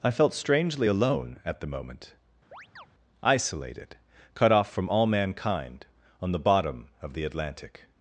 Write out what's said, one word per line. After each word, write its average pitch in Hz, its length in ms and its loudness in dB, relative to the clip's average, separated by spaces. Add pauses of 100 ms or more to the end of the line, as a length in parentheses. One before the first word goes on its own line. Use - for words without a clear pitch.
I 123 60 2
felt 143 240 2
strangely 143 560 0
alone 98 580 0
at 80 140 -6
the 78 80 -8
moment, 65 480 -10 (1080)
isolated, 78 720 -2 (380)
cut 113 180 6
off 104 180 6
from 92 200 -2
all 110 160 4
mankind, 95 800 -2 (340)
on 92 120 -2
the 87 80 0
bottom 80 480 0 (140)
of 76 120 -10
the 78 100 -6
Atlantic. 76 640 -8 (160)